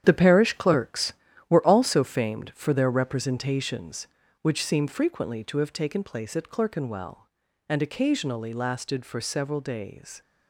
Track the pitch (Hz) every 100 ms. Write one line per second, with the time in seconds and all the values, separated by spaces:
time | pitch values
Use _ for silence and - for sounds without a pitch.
0 | - 160 180 180 226 - 190 151 - -
1 | - - _ _ _ 165 160 214 254 156
2 | 127 - 110 110 - - - 135 131 127
3 | 127 135 135 127 135 135 - 113 82 -
4 | - _ _ _ 160 151 - 156 147 -
5 | 339 - - 117 220 143 147 - 151 202
6 | 196 117 110 165 - - 220 170 131 101
7 | 90 - _ _ _ _ - 151 147 -
8 | 277 294 139 117 113 117 123 127 - 135
9 | - 120 - 147 139 147 139 117 98 -
10 | - - _ _